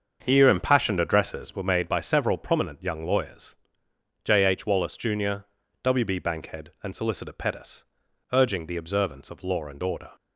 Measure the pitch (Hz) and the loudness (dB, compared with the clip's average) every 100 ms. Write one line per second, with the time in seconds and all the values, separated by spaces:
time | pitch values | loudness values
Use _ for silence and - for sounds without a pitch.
0 | _ _ - 135 135 90 - 143 - 92 | _ _ 2 6 6 6 4 2 4 0
1 | 85 101 101 69 65 104 92 90 87 87 | 4 2 2 -8 -8 -6 0 0 0 -2
2 | - 151 117 92 - 165 90 73 90 78 | 0 0 2 -2 0 0 0 -4 -6 -4
3 | 80 98 76 - - _ _ _ _ _ | 0 0 -2 -12 -16 _ _ _ _ _
4 | _ _ - 104 98 95 - 95 85 - | _ _ 2 4 4 2 0 0 0 -2
5 | 113 107 101 101 - _ _ _ 131 127 | -4 0 -2 -4 -8 _ _ _ 0 0
6 | 101 92 85 82 - 80 78 _ 98 98 | 0 0 -2 -4 -8 -12 -14 _ -10 -4
7 | 113 117 85 - 110 - - - _ _ | -2 -2 -8 -6 -6 -6 -14 -16 _ _
8 | _ _ _ 127 127 95 80 85 82 101 | _ _ _ 2 2 0 -2 -6 -2 0
9 | 92 69 - 85 92 90 73 69 92 85 | 0 -4 -12 -8 -2 -2 -4 -4 -4 -4
10 | - - _ | -8 -18 _